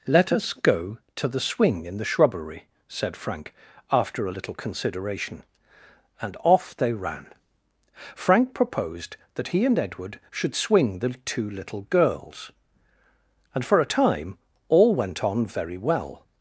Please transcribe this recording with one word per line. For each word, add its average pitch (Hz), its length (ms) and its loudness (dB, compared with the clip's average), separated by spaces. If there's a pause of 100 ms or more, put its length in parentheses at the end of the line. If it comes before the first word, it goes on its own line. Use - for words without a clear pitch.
"Let 165 240 4
us - 220 -2
go 98 440 0 (180)
to - 120 -4
the 127 120 -4
swing 113 460 0
in 92 120 -8
the 107 120 -4
shrubbery," 87 560 2 (220)
said - 280 -6
Frank, - 380 -8 (380)
after 120 340 2
a 92 60 -2
little 95 260 -8
consideration; 101 880 -6 (800)
and 101 240 -8
off 175 320 2
they 120 180 0
ran. 80 400 -8 (840)
Frank 247 380 4
proposed 87 640 -4 (180)
that - 120 -4
he 190 180 0
and 240 140 2
Edward 95 400 -6 (100)
should - 260 -4
swing 127 440 2
the 123 160 -2 (100)
two 107 240 -4
little 98 320 -8
girls; 110 680 0 (1040)
and 127 100 -2
for 190 160 4
a 139 100 -2
time 98 460 0 (320)
all 202 240 6
went 104 300 -2
on 107 240 0
very 90 320 -6
well. 101 480 -4 (140)